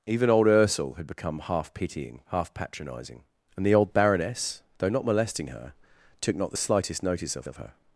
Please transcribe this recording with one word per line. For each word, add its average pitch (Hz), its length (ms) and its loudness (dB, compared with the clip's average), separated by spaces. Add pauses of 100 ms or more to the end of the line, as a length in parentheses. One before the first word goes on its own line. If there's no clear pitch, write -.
Even 117 240 2
old 110 160 6
Ursel 101 480 4
had 80 100 -10
become 78 340 -8
half 82 360 -4
pitying, 65 560 -8
half 87 240 -4
patronizing; 62 680 -12 (320)
and 95 80 -4
the 101 120 6
old 104 180 4
Baroness, 101 680 0 (160)
though 92 100 0
not 127 160 -2
molesting 107 440 0
her, 62 240 -14 (480)
took 104 140 0
not 90 140 -2
the - 80 -8
slightest 98 480 0
notice 87 320 -4
of 65 140 -10
of 67 140 -12
her. - 160 -14 (220)